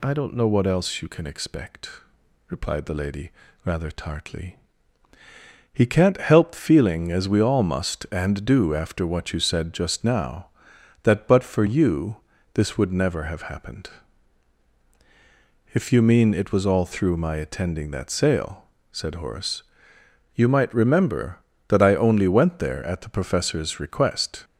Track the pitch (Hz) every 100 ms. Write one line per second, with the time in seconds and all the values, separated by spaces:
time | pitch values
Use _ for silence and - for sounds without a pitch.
0 | 139 147 135 120 113 104 95 92 87 -
1 | 82 - 78 - - - - - - -
2 | _ _ _ _ _ - - 76 73 76
3 | 73 69 82 _ - _ - 82 80 -
4 | 82 76 - - 92 - _ _ _ _
5 | _ _ - - - _ _ - 123 156
6 | 190 190 - 160 165 - - 160 107 82
7 | 85 90 95 104 110 135 90 69 - -
8 | - 92 92 101 107 135 85 76 80 -
9 | 87 85 - 85 - 85 82 - 87 -
10 | 117 120 65 78 - _ _ - - _
11 | - 104 - 127 - - 104 131 139 73
12 | 92 110 _ _ _ - 104 - 95 92
13 | 92 85 76 82 - 73 - - - -
14 | _ _ _ _ _ _ _ _ _ _
15 | _ _ _ _ _ _ _ 110 - 123
16 | 113 117 110 92 98 101 98 92 87 -
17 | 95 85 82 78 78 - 90 78 76 69
18 | - - 147 107 50 - _ _ _ -
19 | 80 82 71 62 - - _ _ _ _
20 | _ _ _ - 120 139 120 117 113 160
21 | 185 67 64 - _ _ _ 101 98 90
22 | 113 110 95 101 175 - 69 65 73 92
23 | - - 90 90 - 82 80 - 76 -
24 | 139 - - - -